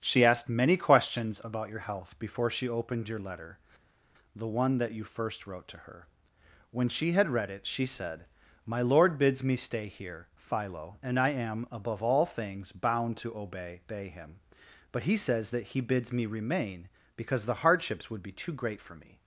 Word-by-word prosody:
She 125 -2 +7
asked 120 0 +5
many 125 +10 +5
questions 120 - +5
about 110 -1 -6
your 110 +1 -9
health 100 -3 -8
before 120 +2 -2
she 120 +2 -1
opened 115 -1 -3
your 110 0 -5
letter, 90 -4 -11 0.7
the 115 +2 -7
one 125 +4 +2
that 120 -2 -1
you 110 -1 -7
first 110 +1 -5
wrote 90 -3 -12
to - - -13
her. - - -19 0.6
When 125 +1 +1
she 160 +7 +1
had 195 0 +5
read 120 -6 -1
it 100 0 -9
she 130 - 0
said, 85 -11 -4 0.4
'My 120 +2 -2
lord 150 +6 +6
bids 135 -1 +4
me 130 -1 +2
stay 115 -4 -2
here, 90 -3 -12
Philo, 85 +3 -6
and 125 0 0
I 130 +2 +5
am, 115 -3 -4
above 110 -1 -5
all 130 +7 +4
things, 100 - -8
bound 115 +4 0
to 115 -1 -8
obey 90 -3 -10
obey 100 +1 -8
him; 85 -2 -16 0.6
but - - -3
he 205 +9 +3
says 120 - +2
that 120 -2 -5
he 135 - +1
bids 125 -1 0
me 120 -1 0
remain, 105 -4 -3 0.3
because 115 0 -2
the 125 - -1
hardships 165 +3 +3
would 110 -5 -8
be 100 - -11
too 165 - -6
great 115 -7 -5
for 85 - -17
me. 75 - -22
115 Hz, 195 wpm, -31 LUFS, 100-125 Hz, 0.7 s, She